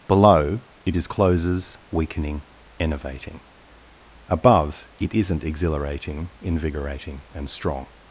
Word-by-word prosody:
Below, 95 -6 +7 0.2
it - - 0
is 85 - -1
closes, 90 -1 +1
weakening, 75 -2 -3 0.4
enervating; 80 -3 -5 0.9
above, 75 -1 +4
it - - -4
isn't 90 -8 +1
exhilarating, 75 0 -4
invigorating, 75 -5 -5
and 70 -1 -8
strong. 65 0 -3
80 Hz, 95 wpm, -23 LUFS, 75-90 Hz, 0.9 s, Below